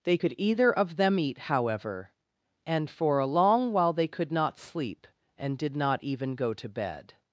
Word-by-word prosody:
They 175 0 +3
could 170 0 -1
either 225 +5 +4
of 195 -6 0
them 195 +1 +4
eat, 140 -6 -2
however, 110 -8 -2 0.5
and 160 -2 -1
for 150 -3 +1
a 135 - +1
long 210 - +4
while 170 -3 +4
they 165 0 +1
could 165 0 -5
not 160 -2 0
sleep, - - -8 0.3
and 140 0 -4
did 150 0 -4
not 140 -2 0
even 135 -1 -4
go 125 -3 -1
to 120 - -11
bed. 100 - -8
155 Hz, 190 wpm, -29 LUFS, 135-175 Hz, 0.5 s, either